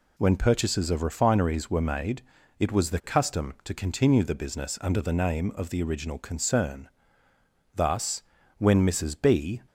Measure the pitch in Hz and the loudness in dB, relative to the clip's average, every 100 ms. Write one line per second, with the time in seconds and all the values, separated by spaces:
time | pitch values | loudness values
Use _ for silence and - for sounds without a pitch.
0 | _ _ 95 92 120 117 104 - 82 82 | _ _ 2 4 4 2 0 -2 0 0
1 | 80 - 117 110 85 80 - 85 80 69 | -2 2 4 4 2 -2 -2 -2 -2 -4
2 | 82 131 _ _ _ _ 101 101 80 87 | -6 -8 _ _ _ _ 0 2 0 -2
3 | - 151 139 - 71 - - - 92 - | 0 -2 0 -4 -6 -10 -12 -6 -6 0
4 | 135 131 85 76 69 69 69 - 92 98 | 4 4 2 -4 -6 -8 -8 -6 -2 0
5 | 85 85 90 80 92 - 87 90 82 76 | 0 0 0 -2 -4 -6 -6 -4 -4 -4
6 | 78 71 - 80 - 123 78 67 67 _ | -6 -10 -10 -6 -2 0 -2 -6 -18 _
7 | _ _ _ _ _ _ _ - 78 85 | _ _ _ _ _ _ _ -2 0 0
8 | - - _ _ _ _ 104 101 92 87 | -4 -8 _ _ _ _ 4 6 4 0
9 | 80 76 139 92 78 123 _ | -6 0 2 2 0 -8 _